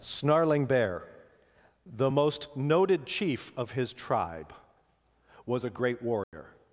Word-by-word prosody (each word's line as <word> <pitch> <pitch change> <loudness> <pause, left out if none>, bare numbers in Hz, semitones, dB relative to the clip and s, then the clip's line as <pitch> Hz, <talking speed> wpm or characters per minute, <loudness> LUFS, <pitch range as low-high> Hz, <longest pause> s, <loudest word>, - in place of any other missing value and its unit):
Snarling 150 0 +3
Bear, 120 -9 +1 0.8
the 135 +1 0
most 145 +1 +1
noted 170 +7 +3
chief 185 - -2
of 125 -1 -5
his 125 -2 -3
tribe, 80 -3 -4 0.9
was 125 +1 -3
a 125 - -3
great 125 0 -2
warrior. 115 -5 -5
135 Hz, 115 wpm, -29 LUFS, 120-150 Hz, 0.9 s, Snarling